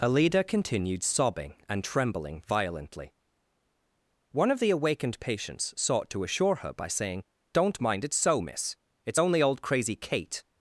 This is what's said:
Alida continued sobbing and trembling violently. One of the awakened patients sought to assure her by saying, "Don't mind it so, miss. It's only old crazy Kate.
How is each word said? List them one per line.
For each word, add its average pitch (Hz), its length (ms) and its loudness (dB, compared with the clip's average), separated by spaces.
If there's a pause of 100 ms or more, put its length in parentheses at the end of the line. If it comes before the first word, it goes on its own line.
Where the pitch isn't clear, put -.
Alida 160 400 4
continued 92 600 0
sobbing 82 500 0 (160)
and 101 140 -2
trembling 87 640 -2
violently. 85 640 -4 (1160)
One 170 180 2
of 269 100 0
the 220 120 4
awakened 151 480 0
patients - 580 -6
sought 113 320 0
to 98 140 -2
assure 185 320 2
her 69 180 -8
by 85 140 -8
saying, 95 340 -4 (320)
"Don't 190 260 2
mind 123 240 0
it 147 80 -6
so, 156 300 2
miss. 73 380 -6 (280)
It's 117 140 0
only 170 240 4
old 135 220 2
crazy 113 320 0
Kate. - 480 -6 (180)